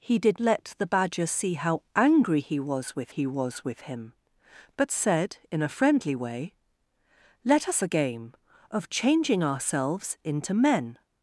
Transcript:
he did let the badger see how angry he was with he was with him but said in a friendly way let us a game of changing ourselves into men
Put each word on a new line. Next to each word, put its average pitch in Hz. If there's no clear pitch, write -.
he 240
did 196
let -
the 202
badger 180
see 180
how 160
angry 226
he 143
was 135
with 127
he 139
was 131
with 123
him 117
but 277
said 180
in 160
a 151
friendly 262
way 120
let 294
us -
a 185
game 123
of -
changing 277
ourselves 143
into 151
men 208